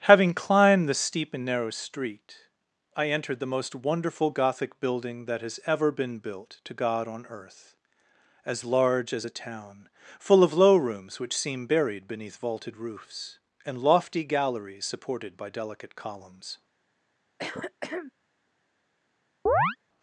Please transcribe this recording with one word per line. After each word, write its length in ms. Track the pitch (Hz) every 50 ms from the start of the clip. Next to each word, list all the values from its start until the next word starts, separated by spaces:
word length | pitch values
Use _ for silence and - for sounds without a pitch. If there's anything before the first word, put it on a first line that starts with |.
| -
Having 280 | - 202 190 196 175 170
climbed 560 | - - - 196 202 202 202 196 185 170 143
the 60 | 135
steep 360 | - - - - 165 156 - -
and 100 | 131 123
narrow 240 | 127 123 123 117 113
street, 680 | 107 - - - - 143 131 113 104 104 _ - - - _ _ _ _ _ _ _ _ _ _ _
I 160 | 151 151 151
entered 280 | 147 156 147 - 135 120
the 140 | 135 127 131
most 220 | 131 123 - -
wonderful 560 | 131 120 143 165 170 165 170 - - 156 -
Gothic 480 | - - 131 131 127 - 143 - - _
building 460 | 139 127 123 123 120 120 120 120 120
that 160 | 120 117 113
has 180 | 113 117 - - -
ever 240 | 165 160 147 156 151
been 260 | 139 131 131 123 120
built 420 | 110 - 113 101 92 104 _ - - _
to 100 | - 123
God 320 | - 127 117 113 113 113
on 200 | 113 110 113 123
earth, 500 | 120 117 104 95 95 - - - - _ _ _ _ _ _ _ _ _ _ _ _ _ _ _
as 180 | - 123 120 120
large 480 | 120 123 131 131 127 127 127 120 -
as 140 | 135 117 107
a 60 | 117
town, 600 | _ - - 117 117 110 104 101 101 101 98 _ _ _ - - - -
full 240 | - - 202 190 180
of 100 | 156 147
low 220 | 165 190 202 196
rooms 420 | 180 139 120 107 98 95 92 -
which 180 | - 127 123 -
seem 300 | - - 147 135 127 123
buried 400 | 117 151 165 151 120 104 98 95
beneath 320 | 98 117 107 110 101 -
vaulted 380 | - - 120 113 107 - 123 104
roofs, 640 | 104 113 117 107 95 - - - - - - - _ _ _ _ _ -
and 160 | 147 131 123
lofty 420 | 123 143 165 175 - - - 170 156
galleries 600 | 135 151 143 143 135 123 110 104 98 98 98
supported 540 | - - - - - - 131 113 110 98 87
by 120 | 95 104 104
delicate 460 | 98 117 110 110 104 _ - 98 -
columns. 640 | - - 110 101 98 98 95 92 92 92 - - _ _ _ _ _ _ _ _ _ _ _ _ _ _ _ _ _ - - - - - - _ _ - - 311 359 320 262 _ _ _ _ _ _ _ _ _ _ _ _ _ _ _ _ _ _ _ _ _ _ _ _ _ _ _ 427 554 719 960 1077 - _ _ _ _ _